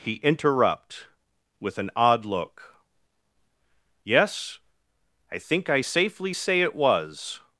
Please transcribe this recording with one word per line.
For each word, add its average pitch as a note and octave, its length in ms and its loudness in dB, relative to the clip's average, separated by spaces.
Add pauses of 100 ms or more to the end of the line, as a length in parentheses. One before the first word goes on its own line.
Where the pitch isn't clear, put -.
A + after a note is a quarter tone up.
he A2 200 -6
interrupt C#3 840 0 (520)
with G2+ 180 -8
an G2 180 -8
odd A#2 300 2
look. F#2+ 500 -8 (1300)
"Yes, C#3+ 560 0 (720)
I F#2 80 -10
think F3 300 -2
I C#3 140 2
safely F#3 540 -2
say F3+ 300 0
it F3 140 0
was." F2+ 640 0 (200)